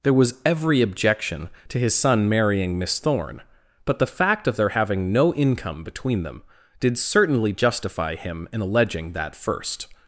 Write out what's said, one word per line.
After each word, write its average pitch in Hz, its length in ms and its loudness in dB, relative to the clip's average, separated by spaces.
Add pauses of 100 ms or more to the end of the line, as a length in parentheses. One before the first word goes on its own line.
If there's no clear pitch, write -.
There 139 100 4
was 131 320 4
every 156 360 2
objection 95 680 0 (200)
to 123 100 -4
his 120 160 2
son 110 340 2
marrying 101 500 2
Miss - 220 -4
Thorne; 98 400 -2 (420)
but - 160 -2
the 131 80 2
fact 202 400 -2
of 120 100 -2
their 107 220 0
having 98 380 0
no 147 220 2
income 120 500 -2
between 104 400 -4
them, 64 180 -12 (380)
did 123 180 2
certainly 139 540 2
justify 90 640 -2
him 82 360 -10
in 113 80 -4
alleging 95 520 0
that 78 240 -8
first. - 500 -8 (220)